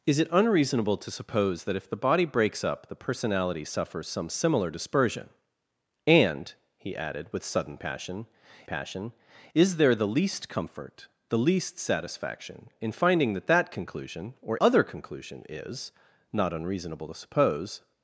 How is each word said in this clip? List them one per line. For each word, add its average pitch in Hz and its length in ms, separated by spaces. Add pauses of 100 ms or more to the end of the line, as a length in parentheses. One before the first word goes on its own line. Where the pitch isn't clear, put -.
Is 143 120
it 160 140
unreasonable 143 640
to - 140
suppose 98 540
that 95 100
if 95 120
the - 80
body 147 300
breaks 117 380
up 78 260
the 87 60
personality 92 680
suffers 80 440
some 85 220
similar 120 420
dispersion? 120 580 (800)
And," 98 480 (200)
he - 200
added, 76 360
with 95 120
sudden 73 340
passion 90 480 (400)
passion," 92 460 (440)
is 175 220
there 139 180
the 107 120
least 151 400
comfort, - 600 (240)
the 113 80
least 170 400
satisfaction, - 920 (120)
in 110 120
finding 170 400
that 92 140
that 170 240
conclusion, 82 720
or - 180
other 226 220
conclusion, 69 680
is' - 440 (420)
not 92 180
unreasonable 82 580
to 80 60
suppose 101 680 (220)